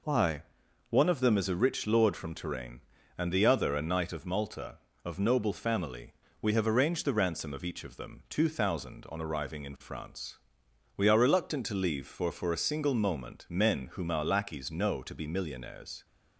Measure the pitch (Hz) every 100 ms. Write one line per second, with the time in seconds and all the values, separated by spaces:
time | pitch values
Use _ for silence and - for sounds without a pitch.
0 | 151 139 87 76 - _ _ _ _ 117
1 | 165 147 127 104 92 90 131 - 104 113
2 | 110 85 87 76 82 65 60 60 _ _
3 | _ - 87 92 110 127 80 73 80 90
4 | 87 82 85 95 104 - 60 - _ _
5 | 87 82 104 127 104 - 117 110 78 60
6 | 58 _ _ _ 107 110 110 113 147 170
7 | - 107 92 80 76 69 90 - 69 62
8 | 55 58 _ - 156 - 101 80 - 57
9 | - 80 80 78 73 76 69 69 - 62
10 | 52 - - - _ _ _ _ _ -
11 | 101 110 123 175 - 143 110 101 92 71
12 | 65 - 87 - 90 85 - 151 147 123
13 | 101 76 60 - - 87 107 78 65 -
14 | 85 80 76 98 104 76 65 80 101 71
15 | 65 73 78 92 85 64 57 50 - -
16 | _ _ _